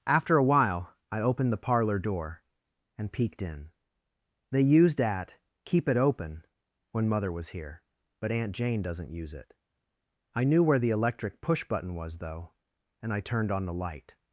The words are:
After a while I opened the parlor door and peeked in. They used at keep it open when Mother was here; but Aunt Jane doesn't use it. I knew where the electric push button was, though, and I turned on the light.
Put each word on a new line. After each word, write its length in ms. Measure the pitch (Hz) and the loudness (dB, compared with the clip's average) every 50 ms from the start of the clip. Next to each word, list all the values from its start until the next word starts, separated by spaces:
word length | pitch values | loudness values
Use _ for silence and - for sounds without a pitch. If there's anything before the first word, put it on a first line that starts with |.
| _ | _
After 300 | - 143 160 - - 165 | 2 0 2 4 4 4
a 60 | 147 135 | 4 6
while 520 | 131 143 143 127 104 90 87 90 - _ _ _ _ | 6 6 4 4 4 0 -2 -6 -10 _ _ _ _
I 100 | 104 110 | -4 0
opened 320 | 107 127 127 - 131 123 110 | 0 0 2 2 0 0 0
the 40 | |
parlor 420 | 101 - 131 123 117 113 107 104 98 | -2 0 0 2 2 2 2 0 0
door 440 | 90 107 98 87 80 78 80 - _ _ _ _ _ _ _ _ _ _ _ | -2 -2 -4 -4 -4 -8 -10 -14 _ _ _ _ _ _ _ _ _ _ _
and 140 | - 107 101 | -8 -8 -6
peeked 300 | - - 120 107 - - | -2 -2 -2 -2 -2 -6
in. 280 | 98 85 78 73 76 80 _ _ _ _ _ _ _ _ _ _ _ _ _ _ _ _ | -8 -8 -8 -10 -14 -16 _ _ _ _ _ _ _ _ _ _ _ _ _ _ _ _
They 100 | 135 135 | 0 2
used 400 | 135 139 147 160 170 175 151 - | 4 6 6 6 6 6 4 2
at 360 | 123 110 101 92 90 - - _ _ _ _ _ _ | 0 0 0 -4 -6 -10 -14 _ _ _ _ _ _
keep 240 | - - 175 160 143 | 0 0 0 2 2
it 80 | 123 | 2
open 480 | 120 131 143 139 - 85 78 80 80 - _ _ _ _ _ _ _ _ _ | 4 4 2 2 0 -6 -8 -10 -12 -16 _ _ _ _ _ _ _ _ _
when 160 | - 113 110 110 | -4 -2 0 2
Mother 240 | 107 107 101 95 | 0 0 0 -2
was 160 | 85 85 85 - | -4 -6 -8 -8
here; 340 | - 87 78 73 78 - _ _ _ _ _ _ _ _ | -10 -10 -10 -10 -14 -18 _ _ _ _ _ _ _ _
but 100 | 107 107 | -4 -2
Aunt 240 | 113 117 117 107 92 | -2 -2 -2 -4 -4
Jane 260 | - 120 120 117 107 | -4 -2 -2 -2 -2
doesn't 300 | 92 87 85 87 85 62 | -2 -4 -6 -6 -8 -8
use 240 | 80 85 82 76 76 | -8 -8 -8 -8 -10
it. 180 | 69 - _ _ _ _ _ _ _ _ _ _ _ _ _ _ _ _ _ _ | -14 -16 _ _ _ _ _ _ _ _ _ _ _ _ _ _ _ _ _ _
I 100 | 117 127 | 0 2
knew 180 | 139 156 170 | 4 4 4
where 160 | 175 156 143 131 | 6 4 4 4
the 120 | 120 117 | 4 2
electric 500 | 110 107 113 120 117 - - 101 - _ | 2 2 0 0 -2 -4 -8 -8 -8 _
push 240 | - - 165 - - | -2 -2 -2 -2 -2
button 300 | _ - 87 78 90 87 | _ -4 -4 -4 -6 -8
was, 240 | 82 82 82 82 82 | -6 -8 -8 -8 -10
though, 320 | 87 80 80 82 85 - _ _ _ _ _ _ _ _ _ _ | -10 -10 -10 -10 -12 -14 _ _ _ _ _ _ _ _ _ _
and 100 | - 113 | -6 -4
I 80 | 107 104 | -4 -4
turned 300 | 98 - 120 113 110 101 | -4 -2 -2 -2 0 0
on 140 | 101 95 95 | -2 -2 -2
the 80 | 87 | -4
light. 420 | 85 87 90 87 78 69 _ - _ _ _ _ | -4 -4 -6 -6 -8 -10 _ -20 _ _ _ _